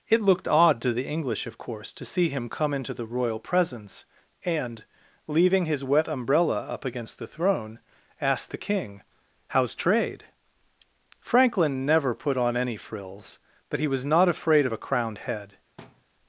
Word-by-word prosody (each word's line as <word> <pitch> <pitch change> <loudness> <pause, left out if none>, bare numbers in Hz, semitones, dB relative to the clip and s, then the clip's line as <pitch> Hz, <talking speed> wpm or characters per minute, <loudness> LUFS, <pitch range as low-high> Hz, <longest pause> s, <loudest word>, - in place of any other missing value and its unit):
It 225 +1 +5
looked 190 -2 +3
odd 155 -6 +6
to 125 0 +1
the 125 +3 -2
English, 140 -9 -2
of 115 0 -10
course, 110 -3 -7
to - - -8
see 175 -2 +2
him 130 -5 -4
come 150 +2 -1
into 135 -3 -3
the 120 - -6
royal 120 -1 -2
presence, 125 - -1 0.4
and, 125 -10 -3 0.4
leaving 180 +4 +4
his 150 -4 -1
wet 145 +4 +3
umbrella 150 +3 +1
up - - -7
against 120 -3 -5
the 115 - -7
throne, 135 - -1 0.4
ask - - +1
the - - -6
king: 135 - -4 0.5
"How's - - +2
trade?" - - +1 1.0
Franklin 180 - +3
never 145 -5 +3
put 140 -2 -2
on 120 -1 +1
any 125 -2 -1
frills, 100 -2 -8 0.3
but - - -2
he 155 - +1
was 135 -2 -1
not 160 +6 +5
afraid 155 -4 +4
of 125 - -1
a 110 - -3
crowned 115 -4 -2
head. 100 -1 -7
135 Hz, 165 wpm, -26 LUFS, 115-160 Hz, 1.0 s, odd